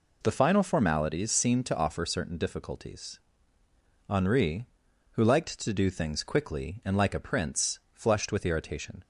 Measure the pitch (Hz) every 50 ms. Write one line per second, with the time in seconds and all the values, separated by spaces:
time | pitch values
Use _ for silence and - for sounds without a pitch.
0 | _ _ _ _ - 110 - - 131 156 196 208 190 - - 160 110 82 78 78
1 | 78 78 - 82 104 110 - - - 123 123 123 123 - - - 78 78 - -
2 | 85 - - 90 80 - 85 78 95 90 - 78 - - 67 - - - - -
3 | - - - - _ _ _ _ _ _ _ _ _ _ _ _ _ _ _ _
4 | _ - 101 95 92 92 117 139 104 76 80 101 123 _ _ _ _ _ _ _
5 | _ _ _ - 113 110 131 160 165 - - - - 127 104 92 98 92 90 -
6 | 82 78 76 - - - - - - - 80 69 65 71 92 107 _ 98 98 101
7 | 101 95 - 76 - - - 123 82 69 - - - - - - _ _ _ -
8 | - 113 104 104 - - 110 98 - 92 80 78 - - 87 85 - - - -
9 | -